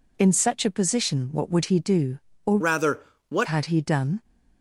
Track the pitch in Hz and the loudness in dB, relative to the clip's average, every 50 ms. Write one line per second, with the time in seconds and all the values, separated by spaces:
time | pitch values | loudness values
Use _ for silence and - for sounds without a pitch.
0 | _ _ _ - 196 190 180 - - 233 240 - - 226 - - 190 170 - 240 | _ _ _ 4 4 4 4 4 0 0 -2 0 -4 -4 -2 0 -2 0 0 -2
1 | - - 151 135 127 127 151 147 147 - 170 175 165 - 190 175 160 - 196 175 | -2 -2 -2 -4 -4 -4 -4 -4 -4 0 0 0 2 2 0 0 2 2 0 0
2 | 143 127 131 - _ - - _ _ - 208 208 180 165 160 156 151 151 131 - | 0 -2 -6 -10 _ -20 -20 _ _ 0 0 2 2 0 0 2 0 0 -2 -2
3 | - _ _ _ _ _ 143 185 240 156 156 156 143 - 170 160 143 - 160 139 | -8 _ _ _ _ _ -2 -2 -2 0 -2 -2 -2 0 -2 -2 0 0 -2 -2
4 | 131 135 175 220 _ _ _ _ _ _ _ _ | 0 -2 -4 -6 _ _ _ _ _ _ _ _